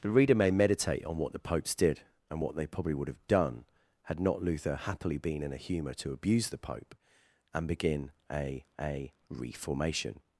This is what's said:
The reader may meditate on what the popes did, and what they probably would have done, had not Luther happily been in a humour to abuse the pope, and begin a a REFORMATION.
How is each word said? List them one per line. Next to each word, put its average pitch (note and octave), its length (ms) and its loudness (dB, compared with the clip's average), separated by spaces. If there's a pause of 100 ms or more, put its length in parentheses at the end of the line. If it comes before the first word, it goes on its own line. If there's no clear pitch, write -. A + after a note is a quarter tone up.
The G#2 80 -2
reader C3 240 8
may G#2 160 6
meditate F#2+ 560 4
on D#2+ 120 -4
what D#2 140 -2
the - 80 -10
popes - 360 -2
did, D#2+ 260 4 (300)
and D#2+ 100 -4
what D2 160 -2
they D#2 120 -4
probably D#2 280 -2
would C#2 140 -4
have - 180 -12
done, C#2 380 2 (380)
had E2 160 -6
not F#2 220 0
Luther D#2+ 360 -2
happily D#2 400 -4
been D2+ 260 -4
in C#2+ 80 -4
a C2+ 60 -8
humour D2+ 380 -4
to C#2 180 -6
abuse A2 380 0
the - 60 -8
pope, - 380 -12 (580)
and D#2+ 140 -2
begin D2+ 460 -2 (180)
a C2+ 340 -4 (140)
a C#2 340 -6 (160)
REFORMATION. C2+ 920 -6 (200)